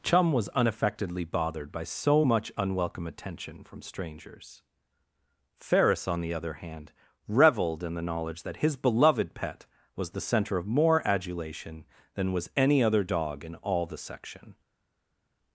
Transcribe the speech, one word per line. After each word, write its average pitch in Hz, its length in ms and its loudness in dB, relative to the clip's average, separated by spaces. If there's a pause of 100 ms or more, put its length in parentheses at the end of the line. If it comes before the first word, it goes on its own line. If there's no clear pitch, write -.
Chum 170 300 6
was 113 220 2
unaffectedly 101 720 0
bothered 80 420 -2
by 82 120 -6
so 151 420 2
much 117 340 2
unwelcome 92 500 -2
attention - 580 -10
from 92 180 -16
strangers. - 800 -12 (920)
Ferris, 139 500 2
on 85 140 0
the 85 120 -2
other 80 220 -4
hand, 80 380 -12 (340)
reveled 104 560 4
in 85 120 -4
the 85 80 -4
knowledge 82 400 -4
that 87 160 -8
his 151 180 0
beloved 123 580 2
pet - 320 -8 (300)
was 87 140 -4
the 98 100 -6
center 104 360 0
of 90 100 -2
more 156 400 2
adulation 85 760 -4 (300)
than 95 180 0
was 87 220 -2
any 139 280 4
other 107 200 4
dog 80 420 -2
in 82 120 -10
all 87 300 -2
the 80 120 -10
section. - 560 -14 (1000)